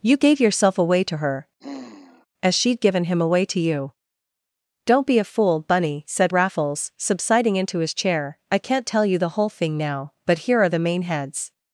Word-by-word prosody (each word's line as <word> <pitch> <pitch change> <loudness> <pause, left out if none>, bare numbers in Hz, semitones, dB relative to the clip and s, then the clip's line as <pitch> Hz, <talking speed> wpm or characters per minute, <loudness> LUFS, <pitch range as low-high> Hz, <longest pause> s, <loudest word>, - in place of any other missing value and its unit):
"You 265 +6 +5
gave 290 +1 +4
yourself 200 -4 +3
away 180 +1 +3
to 170 -4 -5
her, 140 -1 -4 1.0
as 185 -2 +3
she'd 245 +2 +2
given 190 -5 +2
him 175 -1 -1
away 180 +3 +2
to 185 -1 -3
you?" 145 -5 -2 0.9
"Don't 260 +3 +3
be 255 -5 +4
a 205 - -6
fool, 180 -8 +1
Bunny," 155 -3 -1
said 185 -1 +1
Raffles, 165 -6 -1
subsiding 225 +2 +1
into 185 -2 -3
his 160 -1 -2
chair. 155 -6 -2
"I 195 +1 +2
can't 260 +1 -3
tell 215 -1 +1
you 185 -2 +1
the 175 0 -3
whole 210 0 0
thing 165 -6 -4
now, 145 -2 -5
but 175 +5 0
here 240 -3 +4
are 185 - +4
the 170 -1 -1
main 170 +2 -1
heads. 150 -6 -5
180 Hz, 195 wpm, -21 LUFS, 160-210 Hz, 1.0 s, You